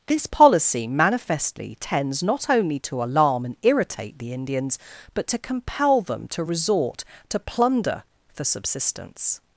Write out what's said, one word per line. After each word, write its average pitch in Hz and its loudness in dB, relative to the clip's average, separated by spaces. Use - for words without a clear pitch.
This 302 0
policy 160 6
manifestly 151 -2
tends 139 -2
not 233 -2
only 175 2
to 123 -4
alarm 127 2
and 123 -8
irritate 175 0
the 123 -8
Indians, 131 -4
but - -4
to 240 -4
compel 254 0
them 110 -6
to 170 -4
resort 165 0
to - -2
plunder 233 0
for 143 -8
subsistence. - -8